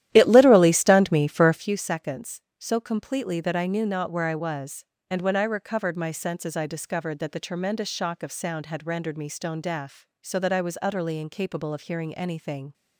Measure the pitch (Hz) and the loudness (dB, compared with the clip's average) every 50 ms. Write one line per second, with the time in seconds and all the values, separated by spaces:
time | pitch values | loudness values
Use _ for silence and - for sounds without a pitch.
0 | _ _ _ 220 - - 214 254 262 277 233 185 175 170 170 - - - 190 196 | _ _ _ 6 8 10 10 10 10 12 10 10 8 6 6 4 6 6 6 6
1 | 196 - 170 151 147 147 - - 170 160 160 - - - 202 196 - - 170 160 | 6 4 2 2 2 0 2 4 4 4 4 2 -4 -6 -6 -6 -4 -6 -6 -6
2 | _ 160 135 - - - - - _ _ _ _ - - 233 233 226 - 226 214 | _ -8 -10 -10 -12 -14 -16 -16 _ _ _ _ -6 -4 -4 -4 _ -4 -6 -6
3 | - - 269 269 - 185 175 170 156 180 170 175 175 185 190 214 226 208 196 185 | -4 -4 -6 -6 -4 -4 -6 -4 -4 -2 -2 -2 -2 -2 -2 -2 -2 -2 -2 -4
4 | 180 180 170 175 165 160 160 156 170 165 151 143 135 139 - - _ _ _ _ | -6 -4 -4 -4 -2 -2 -4 -4 -4 -6 -6 -6 -8 -10 -14 -16 _ _ _ _
5 | _ _ 185 185 175 190 190 196 208 226 220 202 _ - 220 220 208 180 165 175 | _ _ -6 -2 0 0 0 0 0 -2 -4 -6 _ -6 -6 -4 -4 -4 -4 -4
6 | 170 160 156 - - 175 170 170 - 170 - 165 156 151 165 151 - _ 185 170 | -6 -6 -6 -6 -6 -6 -6 -6 -8 -6 -4 -4 -6 -6 -6 -10 -8 _ -6 -6
7 | 160 160 156 147 165 147 - 165 - - 180 175 180 196 214 220 214 - - - | -4 -6 -6 -6 -8 -6 -6 -10 -8 -8 -6 -4 -4 -4 -4 -4 -6 -6 -6 -6
8 | 190 170 170 _ - - - - - 175 165 156 147 147 165 147 151 165 165 170 | -6 -6 -6 _ -10 -12 -10 -8 -8 -6 -6 -8 -8 -8 -10 -8 -6 -6 -6 -4
9 | 165 160 151 156 147 147 - - - 170 160 160 156 175 170 151 139 139 - - | -6 -6 -6 -8 -10 -10 -10 -8 -8 -6 -6 -6 -6 -6 -6 -6 -8 -10 -16 -20
10 | _ _ _ _ _ - - 185 185 185 190 185 175 175 165 - - 196 202 190 | _ _ _ _ _ -6 -4 -2 0 0 0 0 -2 -4 -6 -4 -4 -4 -2 -2
11 | 165 165 160 156 156 156 - - 190 185 - 156 160 151 151 147 - - 170 165 | -4 -4 -4 -6 -8 -8 -6 -6 -6 -6 -4 -6 -6 -6 -6 -8 -8 -8 -6 -6
12 | 160 160 - - 180 180 165 156 _ - 147 139 135 147 - _ _ _ _ | -6 -6 -6 -6 -6 -6 -6 -8 _ -8 -8 -8 -10 -14 -16 _ _ _ _